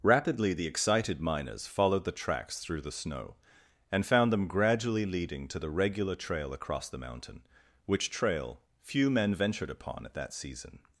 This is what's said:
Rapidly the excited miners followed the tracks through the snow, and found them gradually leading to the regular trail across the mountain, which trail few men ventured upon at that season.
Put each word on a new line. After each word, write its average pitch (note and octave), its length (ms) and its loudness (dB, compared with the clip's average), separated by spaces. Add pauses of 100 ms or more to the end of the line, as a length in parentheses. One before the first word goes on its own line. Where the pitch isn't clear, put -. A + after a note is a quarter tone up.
Rapidly A2+ 520 6
the E2+ 100 -2
excited G2+ 560 0
miners D2 460 -2
followed G2 380 2
the - 60 0
tracks - 480 -4
through D#2+ 220 -4
the C#2+ 100 -8
snow, B1+ 440 -8 (560)
and G2 140 2
found A#2+ 280 6
them G2 160 2
gradually A2 560 2
leading E2+ 440 -4
to F2+ 120 -6
the D#2+ 100 -4
regular F#2+ 460 0
trail D2 380 -4
across C#2+ 340 -6
the - 100 -10
mountain, B1 460 -12 (420)
which - 260 0
trail D2 500 0 (200)
few C#3 300 2
men G#2 240 4
ventured G2 360 0
upon - 360 -10
at - 100 -16
that C#2 200 -6
season. - 460 -12 (200)